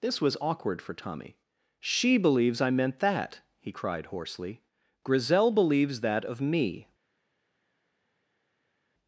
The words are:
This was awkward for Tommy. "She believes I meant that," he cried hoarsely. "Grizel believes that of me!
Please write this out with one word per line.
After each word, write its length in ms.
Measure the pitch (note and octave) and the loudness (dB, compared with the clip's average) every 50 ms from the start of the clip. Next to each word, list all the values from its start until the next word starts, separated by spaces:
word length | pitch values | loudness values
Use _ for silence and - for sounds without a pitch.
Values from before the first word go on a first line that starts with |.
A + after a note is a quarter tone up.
This 180 | - B3 B3 - | -2 -4 -2 0
was 160 | D#3+ C#3 - - | 0 0 0 0
awkward 420 | C#3+ D#3 D#3+ - - A2 F#2 - | -4 -4 -4 -2 -4 -4 -4 -4
for 140 | - - F2 | -8 -12 -12
Tommy. 440 | - - G2+ E2 C#2+ A1 - - _ _ _ _ _ _ _ _ _ | -10 -10 -10 -10 -10 -12 -16 -20 _ _ _ _ _ _ _ _ _
"She 380 | - - - - - B3 B3+ A#3 | -8 -4 -2 0 2 4 4 4
believes 420 | F3+ D#3+ C3+ B2 A#2+ B2 A#2 A#2 | 4 4 4 6 4 2 2 2
I 80 | C#3 B2+ | 0 2
meant 300 | B2+ B2+ C3 C3 C3 - | 2 2 0 0 0 0
that," 420 | G3 G3+ G3 B2+ - - - - _ _ _ _ | 0 0 0 0 -4 -6 -10 -20 _ _ _ _
he 140 | _ - | _ -12
cried 360 | - - - G2 F2 E2 D#2 | -10 -6 -4 -4 -4 -4 -8
hoarsely. 540 | - - F2+ E2 - - - F2+ F2+ A2 - _ _ _ _ _ _ _ _ _ | -8 -10 -8 -8 -10 -10 -10 -10 -10 -10 -14 _ _ _ _ _ _ _ _ _
"Grizel 480 | - C3 C3+ A#2+ B2 E3 F#3+ A3 A#3+ | 0 0 0 2 2 2 4 4 4
believes 480 | G#3+ G#3+ F#3+ D#3+ C#3+ C#3+ C#3+ C#3+ C3+ A2+ | 4 4 4 4 4 2 2 0 0 -2
that 240 | A#2 A2 G#2+ A2 G#2+ | -2 0 0 0 -2
of 160 | - B2 A#2 | -4 -6 -4
me! 480 | C3+ C#3+ D#3+ E3+ C3 F#2+ D#2+ - - _ _ _ _ _ _ _ _ _ _ _ _ _ _ _ _ _ _ _ _ _ _ _ _ _ _ _ _ _ _ _ _ _ _ _ _ _ _ _ _ _ _ _ _ | -2 0 0 2 0 0 -2 -6 -14 _ _ _ _ _ _ _ _ _ _ _ _ _ _ _ _ _ _ _ _ _ _ _ _ _ _ _ _ _ _ _ _ _ _ _ _ _ _ _ _ _ _ _ _